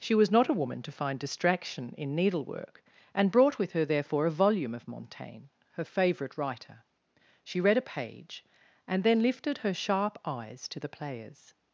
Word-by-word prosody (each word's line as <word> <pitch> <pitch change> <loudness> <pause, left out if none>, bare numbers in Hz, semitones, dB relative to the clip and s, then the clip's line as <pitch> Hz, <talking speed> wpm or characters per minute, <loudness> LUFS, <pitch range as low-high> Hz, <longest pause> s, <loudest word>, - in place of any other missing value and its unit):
She 225 - +1
was 215 -2 +6
not 235 +3 +6
a - - +5
woman 135 -4 -3
to 150 - -10
find 140 -2 -4
distraction 175 -3 -1
in 145 -1 -5
needlework, 175 -5 -2 0.3
and 200 -1 +3
brought 260 +5 +6
with 195 -2 -2
her, 160 -2 +2
therefore, 150 0 0
a 165 - +2
volume 185 - +2
of 120 - -11
Montaigne, - - -13 0.3
her 165 - -5
favourite 165 -6 -1
writer. 135 -5 -7 0.6
She 180 - -4
read 205 +5 +6
a 255 - +1
page - - -10 0.4
and 190 0 0
then 225 0 +5
lifted 260 +3 0
her 200 -4 -1
sharp 205 +3 0
eyes 125 -4 -8
to - - -8
the 145 - -7
players. 130 -7 -12
170 Hz, 180 wpm, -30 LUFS, 140-205 Hz, 0.6 s, was